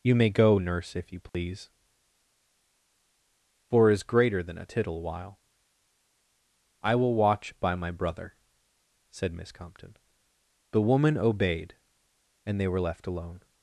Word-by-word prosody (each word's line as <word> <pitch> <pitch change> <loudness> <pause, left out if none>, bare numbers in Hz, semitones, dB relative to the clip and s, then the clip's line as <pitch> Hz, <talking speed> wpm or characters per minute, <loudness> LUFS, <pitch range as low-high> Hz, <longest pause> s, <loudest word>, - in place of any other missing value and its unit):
""You 125 -1 +5
may 115 -2 +5
go, 110 0 +6
nurse, 90 -1 -4
if 90 +1 -9
you 90 - -11
please, 90 +1 -9 2.0
for 115 -3 +7
is 105 -2 +2
greater 120 -5 +3
than 85 -1 -12
a - - -12
tittle 85 -8 -5
while; 90 +4 -10 1.4
I 110 +2 +2
will 125 -1 +2
watch 105 -1 +2
by 90 -1 0
my 85 -1 -6
brother," 85 -1 -7 0.8
said 95 -3 -5
Miss 90 +3 -14
Compton. 85 -1 -20 0.7
The 110 - +3
woman 135 +7 +4
obeyed, 100 -7 0 0.7
and 100 -1 -3
they 95 - 0
were 95 +1 -1
'left 85 +1 -5
alone. 85 0 -9
95 Hz, 135 wpm, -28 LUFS, 90-110 Hz, 2.0 s, for